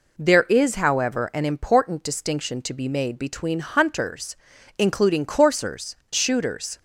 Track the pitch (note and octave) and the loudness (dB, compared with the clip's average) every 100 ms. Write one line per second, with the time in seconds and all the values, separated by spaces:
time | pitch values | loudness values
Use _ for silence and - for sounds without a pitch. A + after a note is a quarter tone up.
0 | _ - D#3 F3 - A#3 C#4 G#3 D#3+ C3+ | _ -2 6 6 6 4 4 2 2 2
1 | B2 A#2+ A#2+ - D3 D3 - C#3+ - D#3+ | 0 -2 -4 -2 -2 -4 2 2 2 -6
2 | - - - D3+ - B2+ - C3+ C3 C#3 | -6 -6 -4 -4 -6 -8 -8 -6 -4 -2
3 | C3 A#2+ C#3 - E3 E3 D3+ C#4+ D#4 - | -4 -4 -8 -6 -4 -4 -2 0 0 0
4 | G#2 - - - _ - - - G3+ - | -6 -6 -14 -14 _ -20 -18 0 0 2
5 | G3+ D#3+ C#3+ - D4 - G2 C2+ - - | 2 2 -2 4 4 4 -8 -8 -14 -16
6 | _ - - B3+ D3 D2 - - | _ -4 0 0 -2 -6 -12 -12